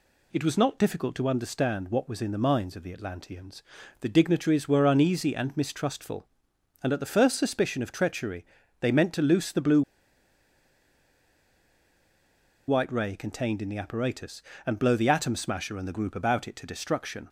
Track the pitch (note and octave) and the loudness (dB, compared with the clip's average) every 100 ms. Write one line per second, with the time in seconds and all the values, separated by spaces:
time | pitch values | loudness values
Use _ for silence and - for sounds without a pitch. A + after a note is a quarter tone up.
0 | _ _ _ D3+ D#3 E3+ C4 - G3+ - | _ _ _ -2 0 4 2 4 0 2
1 | B2+ A#2 C3 B2+ A2 - C3 G#2 F#2 A#2+ | -4 -2 0 0 -2 0 0 0 0 -2
2 | - G#2+ G#2+ G#2 C3 C3+ F#2 F#2 F2+ F2+ | -2 -6 -4 0 2 2 0 -8 -12 -10
3 | G2 F2+ - F2+ F#2+ - _ - - _ | -10 -10 -12 -14 -14 -18 _ -20 -20 _
4 | A#2+ C3 E3 E3 - D#3 C#3+ C#3+ C#3+ C#3 | 4 4 4 2 2 0 2 4 6 6
5 | D#3+ F3+ D3+ - C3 D3+ C#3 - D3 - | 4 2 -2 -2 -4 -4 -4 -4 -6 -6
6 | - G2 - _ _ _ _ _ C3 C#3 | -10 -12 -12 _ _ _ _ _ -2 -2
7 | C3+ G3 C4 - C4+ - F#3+ C#3 A#2 - | 0 4 4 4 -2 0 -2 0 -6 -2
8 | F3+ - A2+ F2 _ _ _ _ B2 B2+ | -2 -2 -6 -8 _ _ _ _ 2 4
9 | F3 - D3 F3+ - - C#3+ D3+ C#3 _ | 4 2 4 4 2 0 4 4 4 _
10 | _ _ _ _ _ _ _ _ _ _ | _ _ _ _ _ _ _ _ _ _
11 | _ _ _ _ _ _ _ _ _ _ | _ _ _ _ _ _ _ _ _ _
12 | _ _ _ _ _ _ - C3 B2+ B2 | _ _ _ _ _ _ 0 2 2 -2
13 | G#2 F#2+ A2 - A#2+ G#2 G2+ G#2 F#2 A#2 | -2 -4 -8 -4 -2 -2 -4 -6 -6 -4
14 | B2+ - F2+ - - - - G#2+ B2 A#2+ | -4 -4 -14 -16 -20 -10 -6 0 2 4
15 | A#2 D#3 C3+ A2 - F#2+ - G2+ F#2 F#2 | 4 2 0 -4 -4 -4 -6 -6 -6 -4
16 | G#2 F#2+ A#2 A#2+ - - - A#2+ - D3+ | -4 -2 0 0 -2 -14 -12 -12 -4 -4
17 | - - - | -4 -12 -12